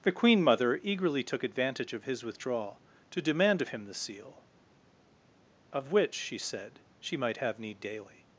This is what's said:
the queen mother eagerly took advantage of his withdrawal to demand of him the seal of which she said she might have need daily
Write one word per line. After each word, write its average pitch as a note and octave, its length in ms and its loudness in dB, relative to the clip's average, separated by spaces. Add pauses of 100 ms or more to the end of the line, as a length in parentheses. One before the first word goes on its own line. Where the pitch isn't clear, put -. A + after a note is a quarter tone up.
the G3 80 4
queen A3+ 300 6
mother B2 400 6
eagerly F3+ 420 0
took - 200 -4
advantage B2+ 500 -2
of A2 120 -10
his B2 180 -6
withdrawal A2+ 580 -6 (300)
to F3+ 100 -4
demand E3+ 400 2
of - 80 -2
him A2 160 -8
the G2+ 80 -14
seal - 540 -14 (1200)
of C3+ 200 -6
which F#3+ 240 2
she - 240 -8
said - 420 -10 (180)
she - 180 -6
might A#2+ 200 0
have A2+ 220 -4
need G#2+ 200 -10
daily G#2 460 -12 (140)